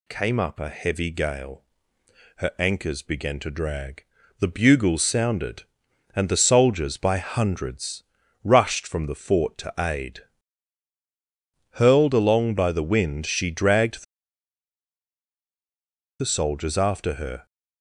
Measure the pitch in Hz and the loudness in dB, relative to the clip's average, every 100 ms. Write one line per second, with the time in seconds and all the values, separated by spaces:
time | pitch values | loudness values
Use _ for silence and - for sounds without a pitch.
0 | _ - 104 120 87 - 76 - 87 82 | _ -4 -2 0 -2 -4 -10 -4 -4 -2
1 | 85 82 76 71 67 65 _ _ _ _ | -4 -2 -4 -4 -12 -16 _ _ _ _
2 | _ _ - - 92 - 90 98 85 69 | _ _ -20 -6 -6 -2 -2 -2 -4 -8
3 | - 73 76 71 80 71 78 71 67 69 | -6 -6 -6 -6 -8 -6 -6 -6 -10 -14
4 | _ _ _ _ 92 92 120 143 98 80 | _ _ _ _ -4 2 4 4 4 0
5 | - 120 117 104 64 55 - _ _ _ | -2 0 -2 -2 -6 -10 -20 _ _ _
6 | _ - 98 90 - 123 127 90 71 - | _ -4 0 2 4 6 6 2 -6 -2
7 | 95 95 - - 104 87 64 62 - - | -2 -2 -4 -2 0 -2 -6 -8 -10 -12
8 | _ _ _ _ 98 123 104 - - 85 | _ _ _ _ 4 4 4 -4 -4 -6
9 | 76 69 - 95 76 - - - 85 73 | -4 -8 0 2 2 -6 -10 -4 -4 -4
10 | 64 - _ _ _ _ _ _ _ _ | -8 -14 _ _ _ _ _ _ _ _
11 | _ _ _ _ _ _ _ - 120 139 | _ _ _ _ _ _ _ 4 6 6
12 | 151 127 104 113 117 98 90 82 78 107 | 6 4 4 4 2 2 0 0 2 2
13 | 82 73 76 - 90 82 98 104 113 - | 0 -4 -6 -4 -4 0 2 4 2 -4
14 | - _ _ _ _ _ _ _ _ _ | -20 _ _ _ _ _ _ _ _ _
15 | _ _ _ _ _ _ _ _ _ _ | _ _ _ _ _ _ _ _ _ _
16 | _ _ 131 - 76 73 78 82 101 95 | _ _ -6 -2 -2 -2 -4 0 0 0
17 | 87 73 71 62 _ _ _ _ | -6 -6 -8 -10 _ _ _ _